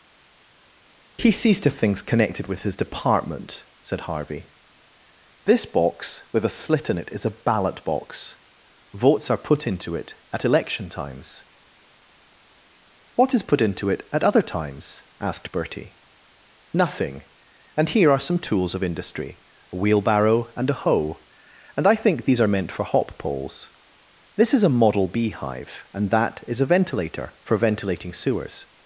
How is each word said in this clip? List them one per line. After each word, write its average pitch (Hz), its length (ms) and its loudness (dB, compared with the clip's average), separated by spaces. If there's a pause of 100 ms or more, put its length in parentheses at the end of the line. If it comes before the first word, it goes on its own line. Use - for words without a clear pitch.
(1200)
"He 233 120 6
sees - 280 4
to 143 100 4
things 101 320 0
connected - 460 0
with 95 140 -6
his 98 160 -4
Department," - 880 -2 (160)
said - 200 -6
Harvey. 76 500 -8 (920)
"This 233 220 4
box - 680 0
with 113 140 0
a 107 40 2
slit - 380 2
in 95 100 0
it 85 160 -6
is - 140 -4
a 110 60 0
ballot 101 520 -2
box. - 520 -6 (580)
Votes 123 380 2
are - 160 -2
put 147 180 2
into 87 300 -4
it - 180 -8 (180)
at - 140 -6
election 120 440 0
times." 71 560 -8 (1700)
"What 262 180 4
is 214 160 0
put 139 120 4
into 98 280 0
it 92 240 -4
at 151 100 0
other 202 200 4
times?" 76 640 -6 (140)
asked - 320 -4
Bertie. - 460 -8 (760)
"Nothing. 92 520 -2 (520)
And 156 140 2
here 175 220 6
are 135 80 4
some 175 180 0
tools 92 380 0
of 92 80 -2
industry, 80 580 -6 (320)
a - 20 -10
wheelbarrow 107 800 2
and 131 140 -2
a 143 40 -2
hoe, 82 500 -2 (520)
and 156 120 2
I 220 80 6
think 175 300 0
these 123 160 4
are 101 120 4
meant 95 180 -2
for - 120 -6
hop - 340 -2
poles. - 540 -6 (640)
This 226 180 4
is 226 100 6
a 143 140 4
model 104 300 4
beehive, 76 760 -6 (100)
and 98 180 0
that 110 340 0
is 120 160 -2
a 131 60 2
ventilator, 120 720 -2
for - 160 0
ventilating 101 560 0
sewers. - 540 -4 (180)